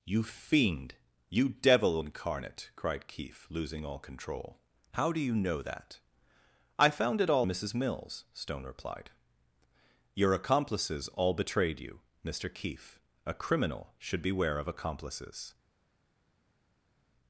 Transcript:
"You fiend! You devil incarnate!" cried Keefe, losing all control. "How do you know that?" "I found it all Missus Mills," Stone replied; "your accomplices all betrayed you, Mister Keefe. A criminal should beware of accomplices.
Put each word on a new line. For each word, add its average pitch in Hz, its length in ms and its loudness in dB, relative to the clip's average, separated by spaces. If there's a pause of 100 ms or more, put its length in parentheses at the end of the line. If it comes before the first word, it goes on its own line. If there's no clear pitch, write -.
"You 107 200 2
fiend! 92 720 0 (340)
You 127 200 2
devil 113 500 6
incarnate!" 76 760 -6
cried 78 300 -4
Keefe, - 460 -12
losing 78 340 -4
all 69 140 -6
control. - 600 -10 (340)
"How 147 180 0
do 160 80 -2
you 127 160 0
know 90 260 2
that?" - 380 -10 (800)
"I 147 100 8
found 220 320 0
it 175 80 4
all 131 180 4
Missus 92 260 -2
Mills," 120 600 -4
Stone 67 320 -8
replied; 50 460 -10 (1040)
"your 98 180 6
accomplices 95 760 0
all 92 260 2
betrayed 92 440 0
you, 60 220 -12 (220)
Mister 85 260 -6
Keefe. - 500 -8 (280)
A 80 80 -4
criminal 80 640 -2
should 85 240 -4
beware 90 360 2
of 73 80 -4
accomplices. - 840 -8 (1800)